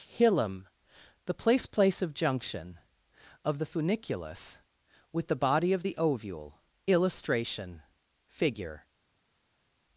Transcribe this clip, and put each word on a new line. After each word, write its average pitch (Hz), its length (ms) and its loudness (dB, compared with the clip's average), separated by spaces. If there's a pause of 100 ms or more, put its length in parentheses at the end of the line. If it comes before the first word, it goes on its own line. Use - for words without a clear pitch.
HILUM, 113 600 2 (580)
the 175 80 -4
place - 340 2
place 196 340 2
of 165 140 -4
junction 98 640 -2 (680)
of 147 140 -2
the 151 80 -4
funiculus 151 920 -4 (540)
with 165 160 -4
the 156 80 0
body 151 380 2
of 180 100 -2
the 190 160 -4
ovule. 107 640 -2 (260)
Illustration: 117 960 0 (440)
Figure. 101 600 -4 (1080)